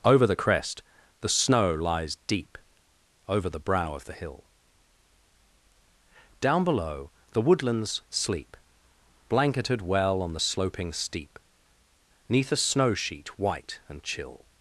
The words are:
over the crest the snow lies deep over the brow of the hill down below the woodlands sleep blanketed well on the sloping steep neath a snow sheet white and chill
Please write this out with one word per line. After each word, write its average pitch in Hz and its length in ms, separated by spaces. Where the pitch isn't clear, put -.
over 127 240
the 95 80
crest - 480
the 104 80
snow 107 440
lies 80 440
deep - 300
over 95 220
the 80 100
brow 87 340
of 71 120
the - 80
hill 78 320
down 160 240
below 80 460
the 113 80
woodlands 117 680
sleep - 480
blanketed 127 520
well 95 420
on 85 100
the 78 80
sloping 90 540
steep - 460
neath 131 220
a 147 60
snow 131 380
sheet - 440
white 95 500
and 73 140
chill - 440